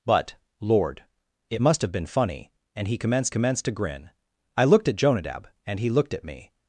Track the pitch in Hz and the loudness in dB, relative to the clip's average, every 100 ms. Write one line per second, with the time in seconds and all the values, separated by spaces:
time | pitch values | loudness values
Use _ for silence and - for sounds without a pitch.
0 | - 98 - - _ _ 107 110 80 67 | 4 2 2 -16 _ _ 2 2 2 -6
1 | _ _ _ _ _ 113 131 156 95 92 | _ _ _ _ _ 0 2 2 0 -2
2 | 82 135 110 71 - _ _ - 101 113 | -4 -2 -2 -4 -16 _ _ -8 -6 -4
3 | 113 127 127 110 120 131 - 104 95 69 | -2 -2 -2 -2 -2 -2 -6 -6 -6 -8
4 | - _ _ _ _ - 135 214 - 101 | -16 _ _ _ _ 0 4 6 4 2
5 | 139 113 76 64 - _ - 101 117 123 | 2 2 -4 -10 -16 _ -8 -4 0 0
6 | 139 - 78 65 - _ | -2 -6 -10 -14 -18 _